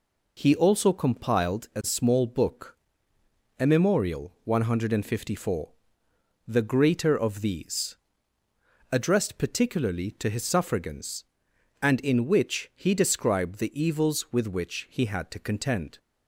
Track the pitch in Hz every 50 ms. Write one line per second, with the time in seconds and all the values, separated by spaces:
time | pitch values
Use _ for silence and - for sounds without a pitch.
0 | _ _ _ _ _ _ _ - - 143 143 - 165 185 208 - - 202 185 -
1 | - 135 113 - - - 117 95 87 87 95 113 - - _ 107 104 - - -
2 | 123 120 123 127 127 117 120 - 117 - - _ - - _ _ _ _ _ _
3 | _ _ _ _ _ _ _ _ _ _ _ - 127 143 156 160 180 202 202 147
4 | 98 90 80 69 71 - _ _ _ 113 110 110 113 113 117 113 113 110 113 107
5 | 101 - 117 107 - - 107 - - 107 90 80 - - _ _ _ _ _ _
6 | _ _ _ _ _ _ _ _ _ - 110 120 110 107 127 131 143 156 175 -
7 | - 160 147 - 113 110 101 101 104 107 92 78 - - - - - - - _
8 | _ _ _ _ _ _ _ _ _ _ _ _ _ _ _ _ _ _ - 127
9 | - - 185 208 - - - - 143 - - - 240 240 - 170 135 98 90 87
10 | 90 107 - _ - 110 104 120 - - - 180 175 - - 95 - 82 73 67
11 | - - - - _ _ _ _ _ _ _ _ _ _ _ _ - 143 139 117
12 | - 143 127 120 117 143 202 160 123 - - - - - _ _ - 180 202 185
13 | 180 - - - - 123 101 92 90 85 92 - 120 - - 139 156 165 156 151
14 | 156 156 151 - - _ - 120 113 107 90 92 85 - - - - _ - -
15 | 127 101 104 90 82 - - - _ - 107 104 - 139 123 95 78 69 - _
16 | _ _ _ _ _